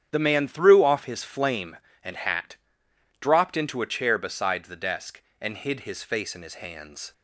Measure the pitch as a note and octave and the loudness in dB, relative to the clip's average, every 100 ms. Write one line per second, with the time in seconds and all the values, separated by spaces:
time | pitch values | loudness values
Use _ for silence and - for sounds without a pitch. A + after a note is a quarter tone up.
0 | _ D3+ D3+ D3 C#3 - F#3 G3 C#3+ C#3+ | _ 0 2 2 0 4 8 10 8 2
1 | - A#2 - - C#3 A#2 E2+ - _ _ | -2 -10 -10 -2 -2 -2 -8 -16 _ _
2 | F#2 F2+ G2 F2 - - _ _ _ _ | -12 -6 -4 -4 -6 -20 _ _ _ _
3 | _ _ C3+ D#3+ F#3 D#3+ D3+ B2 G#2+ - | _ _ 2 4 4 -2 -4 -4 -4 -2
4 | B2 G#2+ F2+ - G2 F2+ F2 F2 F#2+ F2 | 0 0 -2 -4 -2 -2 -6 -8 -6 -6
5 | - - _ _ G#2+ G#2 C#3 C3+ A2+ F#2+ | -10 -20 _ _ -10 -8 -8 -8 -8 -12
6 | - A2 F#2+ F2+ E2 - F2+ E2 D2+ D2 | -6 -6 -6 -12 -14 -14 -14 -14 -16 -16
7 | - _ | -18 _